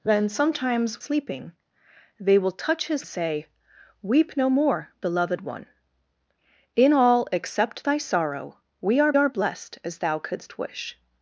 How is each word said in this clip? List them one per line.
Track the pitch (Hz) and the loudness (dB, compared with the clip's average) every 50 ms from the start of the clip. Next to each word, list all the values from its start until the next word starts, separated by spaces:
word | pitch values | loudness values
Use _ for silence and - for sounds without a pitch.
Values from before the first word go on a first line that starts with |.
| _ | _
Then | 208 214 208 208 208 | 2 2 2 2 -2
sometimes, | 208 - 294 320 302 - 262 254 240 233 233 226 220 | 0 0 0 0 0 -2 -2 -2 -2 0 -2 -4 -6
sleeping, | - - - 294 294 285 - 135 131 - 170 _ _ _ _ _ _ _ _ _ - _ _ _ _ | -10 -6 -4 -4 -4 -2 -4 -10 -10 -10 -16 _ _ _ _ _ _ _ _ _ -20 _ _ _ _
they | 196 190 196 | 2 4 4
will | 202 185 185 | 4 4 0
touch | 180 - - - 330 330 - | -4 -2 -2 -2 -2 -2 -2
his | - 320 277 - | -4 -4 -4 -4
say, | - - 180 170 165 156 151 151 _ _ _ _ _ _ - - _ _ _ | -8 -6 -6 -4 -4 -4 -6 -8 _ _ _ _ _ _ -20 -20 _ _ _
"Weep | - 185 233 302 320 - - | -4 2 4 4 2 2 0
no | 277 262 262 | 0 2 2
more, | 262 277 302 294 196 160 151 - _ _ | 2 2 2 2 0 0 -4 -12 _ _
beloved | - 175 170 175 175 170 180 - | -4 -2 0 0 0 0 -2 -4
one: | 190 139 117 - - _ _ _ _ _ _ _ _ _ _ _ _ _ _ _ _ _ _ _ _ _ _ | -4 -10 -10 -10 -14 _ _ _ _ _ _ _ _ _ _ _ _ _ _ _ _ _ _ _ _ _ _
in | 233 254 285 | 4 6 6
all, | 302 277 247 247 247 240 233 - | 6 6 6 6 4 4 2 0
except | - 175 180 - - - 214 220 - - | -4 -4 -4 -4 0 0 -2 -2 -2 -6
thy | - 285 285 | -2 -2 -2
sorrow, | 294 - - - 175 160 147 143 139 139 143 - _ _ _ _ _ | -2 -2 -2 -2 0 0 -2 -4 -6 -10 -12 -16 _ _ _ _ _
we | - 185 233 277 | 0 2 4 4
are | 294 302 277 | 4 4 4
are | 277 285 277 | 2 2 2
blessed | 277 - 208 170 - - - - - - | 0 -2 -2 -2 -4 -8 -16 -20 -20 -10
as | - 175 170 - | -10 -10 -8 -4
thou | - 160 156 156 | -4 -2 -2 -4
couldst | - - - 175 - - - | -4 -8 -8 -10 -10 -16 -10
wish." | - - - - - - - - _ _ _ _ _ | -8 -8 -8 -8 -12 -12 -12 -14 _ _ _ _ _